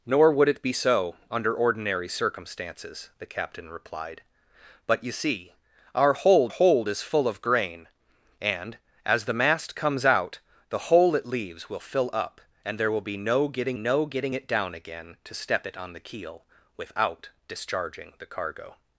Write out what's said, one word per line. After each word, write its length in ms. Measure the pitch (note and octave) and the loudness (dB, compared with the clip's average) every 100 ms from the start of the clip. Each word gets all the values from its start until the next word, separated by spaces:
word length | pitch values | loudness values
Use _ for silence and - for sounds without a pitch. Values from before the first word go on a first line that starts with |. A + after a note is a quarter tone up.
"Nor 260 | - C#3 D#3+ | 2 6 6
would 180 | C#3+ C#3+ | 8 4
it 140 | C#3 | 4
be 100 | B2+ | -2
so, 420 | B2 B2+ A#2 F2+ - _ | 0 2 2 0 -6 _
under 240 | A#2 A2 | -2 0
ordinary 540 | A#2 A#2+ A2 G#2+ F#2 F2 | 2 2 2 -2 -2 -4
circumstances," 1040 | - A2+ - E2+ - F2 D#2+ E2 D#2 - _ | -2 -2 -4 -14 -10 -10 -10 -14 -14 -18 _
the 80 | F2+ | -10
captain 420 | - E2+ - E2 | -8 -8 -10 -14
replied; 540 | E2 - D#2 E2 E2 _ _ _ _ - - - | -16 -12 -10 -10 -12 _ _ _ _ -20 -14 -2
"but 160 | A2+ | 0
you 80 | A#2+ | 0
see, 420 | - D#3 G#2 F#2 _ _ _ _ | -4 -2 -4 -10 _ _ _ _
our 200 | - C#3+ | 2 4
hold 400 | C#3 F#3+ F3+ A#2+ | 6 6 6 6
hold 420 | - F3+ C3+ G#2 | 4 4 6 2
is 120 | G#2 | -4
full 260 | - D#3 B2 | -2 0 0
of 140 | G#2 | -2
grain, 480 | A#2+ B2 F#2 E2+ D#2+ _ _ _ _ _ | 0 0 0 -8 -20 _ _ _ _ _
and 380 | G#2 F2+ F#2 - _ _ - | -4 -4 -8 -14 _ _ 0
as 180 | A2+ | 0
the 80 | G#2+ | 0
mast 420 | A#2 C3+ D#3+ - | 0 2 2 -2
comes 300 | - D3+ C#3 | -4 -2 2
out, 360 | C3+ G#2+ F2 - _ _ _ | 2 2 0 -10 _ _ _
the 240 | G#2+ - | -8 6
hole 220 | E3+ F3+ | 6 6
it 100 | D3+ | 2
leaves 460 | A#2+ B2 F#2+ E2 - | -2 -6 -6 -12 -10
will 100 | F#2+ | -10
fill 300 | - C3+ B2 | -4 -2 -2
up, 300 | G#2+ E2+ _ _ _ | -2 -4 _ _ _
and 120 | - G#2+ | -10 -2
there 140 | A2 | 0
will 100 | G#2+ | 0
be 160 | G2 G2+ | -4 -6
no 300 | G#2 B2+ D3 | 0 0 0
getting 320 | B2+ B2+ A#2+ | -2 -4 -2
no 280 | A2+ C#3 | 0 0
getting 300 | D3+ C3 C3+ | 0 -4 -4
it 140 | C3 - | -6 -2
down 260 | A2+ F#2+ | -2 -2
again 420 | F2 - E2 E2 E2 | -8 -12 -12 -14 -18
to 120 | - | -12
step 320 | - - A2+ G2 | -12 -2 -2 -2
it 100 | F#2+ | -10
on 160 | F2+ | -12
the 80 | E2+ | -12
keel 440 | - A2+ E2 E2 _ _ _ - | -14 -12 -12 -14 _ _ _ -14
without 540 | E2+ - G#2 E2+ - _ - | -8 -2 -2 -2 -18 _ -14
discharging 680 | - - F#2+ E2+ D#2 D#2+ _ | -12 -6 -4 -4 -10 -18 _
the 80 | - | -12
cargo." 500 | - D#2+ D2+ E2+ - _ | -6 -6 -8 -16 -18 _